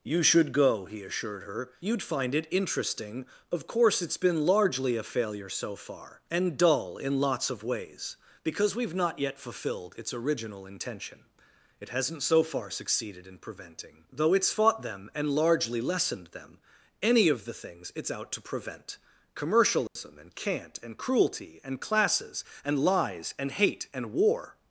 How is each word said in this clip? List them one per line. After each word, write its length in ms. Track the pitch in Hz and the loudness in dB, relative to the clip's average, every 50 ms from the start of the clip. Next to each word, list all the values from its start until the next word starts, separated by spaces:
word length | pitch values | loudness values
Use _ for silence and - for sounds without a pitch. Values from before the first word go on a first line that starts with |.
| _ | _
'You 200 | 113 151 175 156 | 0 0 4 4
should 280 | - - 170 156 143 | 6 6 6 6 6
go,' 340 | 123 143 139 131 117 101 92 | 4 6 6 6 4 2 -4
he 180 | 92 107 104 98 | -8 -8 -8 -8
assured 400 | 95 - - - 107 104 95 98 | -6 -6 -6 -6 -6 -8 -8 -10
her. 280 | 101 101 113 127 123 - _ | -8 -6 -6 -8 -8 -12 _
'You'd 220 | 170 196 240 208 | -2 -2 -2 -2
find 320 | - - 165 139 131 123 131 | -2 -4 -2 -2 0 0 0
it 140 | 156 160 - | -2 -2 0
interesting... 760 | 175 190 196 - - 135 110 - - - 110 104 107 127 127 - - - _ _ | -2 -2 -2 0 -2 -2 -2 -2 -4 -6 -8 -8 -8 -10 -10 -12 -18 -20 _ _
Of 160 | - 160 - | -4 -4 -4
course 340 | - - 226 240 214 - - | -4 2 4 4 6 4 2
it's 160 | 180 143 - | -2 -4 -4
been 300 | - 180 180 170 160 147 | 2 2 2 4 4 4
largely 480 | 165 196 214 208 180 131 123 131 127 120 | 4 6 6 4 4 2 2 0 0 0
a 60 | 113 107 | 0 -2
failure 460 | - - 123 117 107 107 101 98 95 | 0 0 0 0 0 -2 -6 -6 -6
so 260 | - - - 107 101 | -6 -6 -4 -6 -6
far, 460 | 95 - - 98 85 - - - - _ _ | -8 -10 -14 -12 -12 -14 -18 -18 -20 _ _
and 260 | 165 175 185 180 147 | 0 0 0 0 4
dull 400 | 120 175 170 151 123 98 90 87 | 6 6 6 6 6 2 -4 -8
in 220 | 101 127 135 143 135 | -6 -2 0 0 2
lots 320 | 139 139 131 120 - - | 2 2 2 0 -2 -4
of 120 | 127 101 107 | -4 -4 -2
ways, 540 | 120 123 107 92 80 76 - - - - _ _ - - _ _ | -2 -2 -2 -4 -10 -12 -12 -12 -12 -12 _ _ -20 -20 _ _
because 320 | 160 160 - 208 202 160 | -4 0 0 0 0 2
we've 200 | 226 247 180 160 | -2 -2 -2 0
not 240 | 185 180 170 156 156 | 0 -2 -2 0 -2
yet 180 | 139 139 131 | -4 -4 -4
fulfilled 560 | - - 123 113 - - 139 117 101 90 90 - | -6 -12 -12 -10 -6 -4 -4 -4 -4 -8 -10 -12
its 160 | - 110 - | -10 -8 -6
original 540 | 127 120 117 139 151 110 113 107 101 98 95 | -6 -2 -2 -2 -2 -2 -4 -8 -10 -10 -12
intention; 600 | 95 98 98 - 123 113 101 - - - - - _ _ _ _ _ _ _ _ _ _ _ | -12 -12 -8 -8 -8 -8 -8 -10 -14 -14 -18 -20 _ _ _ _ _ _ _ _ _ _ _
it 100 | 104 - | -12 -4
hasn't 340 | 120 127 127 - 165 143 - | -4 -2 -2 -2 -4 -4 0
so 180 | - 165 160 | 4 4 4
far 300 | 160 - - 127 104 98 | 4 4 -2 -4 -4 -4
succeeded 560 | - - 101 - - - 120 104 95 90 90 | -8 -8 -2 -2 -2 -2 -2 -6 -10 -12 -16
in 100 | 95 95 | -16 -18
preventing 680 | 90 - 120 101 - 92 82 82 - - 82 78 80 _ _ | -14 -12 -12 -12 -12 -14 -16 -14 -16 -16 -16 -18 -20 _ _
(though 220 | - 120 156 160 185 | -4 0 2 4 4
it's 180 | 196 190 - | 4 2 2
fought 300 | - - 214 220 220 220 | 2 4 4 4 4 2
them 300 | 120 117 104 95 95 - _ | -6 -8 -8 -8 -12 -8 _
and 220 | 151 147 147 139 | -2 -2 0 2
largely 460 | 147 156 165 170 147 - 117 120 117 | 2 4 4 4 4 2 -2 -2 -2
lessened 480 | 120 151 180 180 - - 127 95 90 - | -2 -2 -2 -2 -2 -2 -4 -6 -8 -12
them) 320 | - 85 - - - _ _ _ - _ _ _ _ _ - | -14 -14 -14 -14 -20 _ _ _ -20 _ _ _ _ _ 2
any 240 | 220 247 233 202 | 4 6 6 6
of 180 | 160 139 113 - | 6 4 2 -2
the 80 | 120 110 | -10 -10
things 380 | - - 95 85 87 90 - - | -10 -12 -14 -14 -12 -16 -10 -10
it's 160 | - - - | -8 -6 -6
out 220 | 135 107 107 - | -6 -8 -8 -8
to 100 | - 113 | -10 -10
prevent 560 | - - - 123 - 104 82 80 - - - _ _ _ _ _ _ _ _ | -8 -6 -6 -6 -6 -8 -12 -10 -12 -14 -14 _ _ _ _ _ _ _ _
commercialism 840 | - 143 156 202 233 220 - - 156 123 107 _ - - 78 76 | -6 -4 2 4 4 4 4 2 0 -2 -2 _ -14 -16 -16 -18
and 160 | 76 78 90 _ | -20 -20 -18 _
cant 460 | - - 202 180 123 87 80 _ - | -6 -4 -2 -2 -4 -6 -10 _ -14
and 160 | - 117 110 | -12 -12 -10
cruelty 640 | - - - 262 247 175 123 - - 104 82 80 - - | -6 -2 2 6 6 6 4 4 -6 -12 -12 -16 -14 -8
and 160 | 135 135 131 | -8 -8 -8
classes 640 | - - 214 214 208 180 - - - - - - - - - - - | -2 0 2 2 2 2 0 -2 -2 -6 -10 -12 -12 -12 -20 -6 -2
and 140 | 143 147 139 | 0 0 2
lies 560 | 143 180 196 185 143 110 95 85 82 - - | 2 4 4 2 0 0 -4 -6 -8 -10 -6
and 140 | - 139 139 | -6 -6 -6
hate 360 | - - 208 180 110 - - _ - | 2 2 2 2 2 -2 -12 _ -8
and 180 | 131 120 110 | -8 -8 -2
war. 460 | 107 147 208 214 143 87 82 - - _ _ _ | 0 4 4 4 4 2 -4 -12 -16 _ _ _